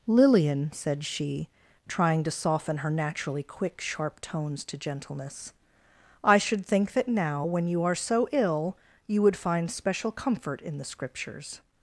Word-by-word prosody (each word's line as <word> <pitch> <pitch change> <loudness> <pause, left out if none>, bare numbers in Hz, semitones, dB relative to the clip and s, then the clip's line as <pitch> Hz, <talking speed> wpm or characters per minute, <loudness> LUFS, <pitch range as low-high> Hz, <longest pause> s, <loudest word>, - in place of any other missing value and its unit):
"Lilian," 190 - +6
said 145 0 -3
she, 150 +1 -4 0.4
trying 165 -3 +3
to 160 - -2
soften 155 0 -1
her 155 +1 -3
naturally 150 -2 -2
quick, 180 +4 -6
sharp 155 -1 -4
tones 150 -3 -5
to - - -8
gentleness, 140 -1 -9 0.7
"I 205 -1 +9
should 200 -1 0
think 200 -1 +2
that 255 -1 +1
now, 160 -11 0
when 170 +1 0
you 175 0 0
are 180 0 +2
so 230 +6 +1
ill, 185 - +1 0.3
you 210 -1 +1
would 205 -2 +6
find 170 -1 -1
special 195 +3 -2
comfort 210 - -3
in 150 -4 -8
the 135 - -9
Scriptures." - - -9
165 Hz, 155 wpm, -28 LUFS, 150-200 Hz, 0.7 s, I